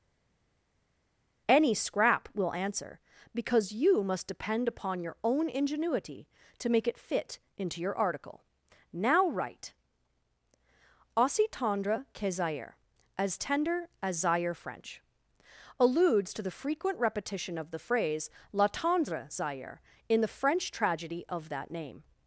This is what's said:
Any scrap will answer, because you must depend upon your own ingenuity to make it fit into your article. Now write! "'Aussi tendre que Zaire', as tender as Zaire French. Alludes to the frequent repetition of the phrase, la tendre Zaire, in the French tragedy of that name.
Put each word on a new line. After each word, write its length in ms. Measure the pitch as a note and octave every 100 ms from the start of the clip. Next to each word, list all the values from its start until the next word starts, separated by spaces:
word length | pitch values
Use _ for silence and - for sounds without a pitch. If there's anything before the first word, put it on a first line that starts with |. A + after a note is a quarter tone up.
| _ _ _ _ _ _ _ _ _ _ _ _ _ _ -
Any 260 | C#4 D#4
scrap 540 | A3 - - A#3 D3+ -
will 200 | G#3 F3+
answer, 460 | D3+ G3 G3+ - - _ - -
because 380 | A#3 - A#3+ F#3+
you 300 | G#3+ E4+ D4+
must 240 | G3 F#3 -
depend 400 | F#3 - A3 A#3+
upon 360 | A#3+ F#3+ F3+
your 140 | E3+ -
own 280 | A3+ C#4 D#4+
ingenuity 760 | C4+ C#4+ D4 E4+ B3 - B2+ - _ - _
to 120 | A#3
make 180 | A#3 -
it 100 | -
fit 400 | - C#4+ - - _ -
into 220 | F#3 E3+
your 160 | F3+ -
article. 480 | G3+ D3 - - _ _ _ - _
Now 360 | E3+ G#3+ E4 F#4+
write! 460 | G3+ B2+ - - _ _ _ _ _ _ _ _ _ _ _ _ _ _ -
"'Aussi 300 | C4 - G#4+
tendre 540 | - A#3 G3+ G3 A3+ C#4
que 160 | - G3+
Zaire', 460 | F3+ E3+ D3 - _ _ _ _ -
as 180 | G3 -
tender 520 | - C#4+ D4+ F4 E4+ _
as 200 | F#3+ E3+
Zaire 340 | F3+ E3+ F3
French. 480 | E3+ - A#2 - - _ _ _ _ - - - -
Alludes 540 | B3+ B3+ F4+ G#3+ F#3+
to 100 | -
the 80 | F#3
frequent 480 | - C#4 D#4 F#4+ F#4
repetition 600 | A3+ G#3+ - G3 - E3
of 120 | D#3+
the 80 | D#3+
phrase, 520 | - A#3+ E3+ D#3 - - -
la 140 | G3 G3+
tendre 640 | - E4 F4+ A3+ D3+ C#3+
Zaire, 500 | - D#3 C#3 - - _ _ _
in 120 | A3+
the 80 | A3
French 420 | - C4+ F4 -
tragedy 540 | - G#3 E3+ E3 E3+ -
of 200 | E3+ D#3+
that 220 | C#3 -
name. 340 | E3+ D3 F2+ - _